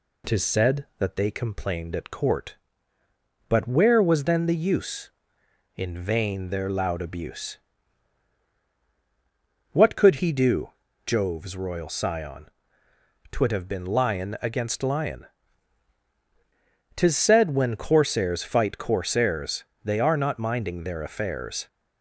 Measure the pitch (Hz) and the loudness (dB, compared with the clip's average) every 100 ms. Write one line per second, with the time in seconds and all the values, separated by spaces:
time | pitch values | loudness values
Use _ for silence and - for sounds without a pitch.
0 | _ _ - 107 - 107 117 143 - _ | _ _ -2 -2 0 2 2 2 -6 _
1 | 95 - 104 - 117 98 101 85 82 85 | -4 0 -2 -2 -6 -4 -4 -4 -4 -6
2 | - - 139 76 - - _ _ _ _ | -8 -4 -2 -2 -4 -20 _ _ _ _
3 | _ _ _ _ _ 113 120 127 220 233 | _ _ _ _ _ 0 2 4 6 6
4 | 180 156 143 165 170 170 170 151 - - | 4 4 2 0 2 0 0 -2 -2 -12
5 | - _ _ _ _ _ _ - 92 87 | -14 _ _ _ _ _ _ -8 -6 -4
6 | 90 113 107 98 92 95 98 95 92 87 | -2 0 0 -4 -4 -2 -2 0 0 -2
7 | 85 85 76 - - - _ _ _ _ | -4 -6 -8 -8 -14 -14 _ _ _ _
8 | _ _ _ _ _ _ _ _ _ _ | _ _ _ _ _ _ _ _ _ _
9 | _ _ _ _ _ _ _ 147 220 - | _ _ _ _ _ _ _ 4 4 8
10 | 196 147 175 135 131 90 60 _ _ _ | 6 6 -2 2 4 2 -2 _ _ _
11 | - 113 95 82 87 92 92 87 78 - | -2 0 0 -4 -8 -6 -6 -6 -6 -4
12 | 98 82 73 67 - _ _ _ _ _ | -4 -4 -8 -12 -18 _ _ _ _ _
13 | _ _ - - 123 104 92 95 90 113 | _ _ -8 0 0 0 -4 -6 -2 0
14 | 123 95 95 104 113 123 113 - 131 147 | 0 0 -4 -4 -4 -4 -6 -4 -2 -2
15 | 135 64 - _ _ _ _ _ _ _ | -4 -8 -16 _ _ _ _ _ _ _
16 | _ _ _ _ _ _ _ _ _ - | _ _ _ _ _ _ _ _ _ 0
17 | 175 151 - 226 196 135 123 110 - 156 | 2 2 6 6 6 2 0 -2 4 4
18 | 143 117 92 87 - 123 104 - - 104 | 4 0 0 -2 0 2 2 -2 -2 -2
19 | - 120 113 80 69 - - _ 104 107 | 0 0 0 -2 -6 -10 -12 _ -4 0
20 | 139 156 139 120 113 120 95 87 85 82 | 0 0 -2 -2 -4 -2 -4 -6 -6 -6
21 | 76 - 104 69 58 - - _ _ _ | -8 -6 -6 -4 -6 -10 -12 _ _ _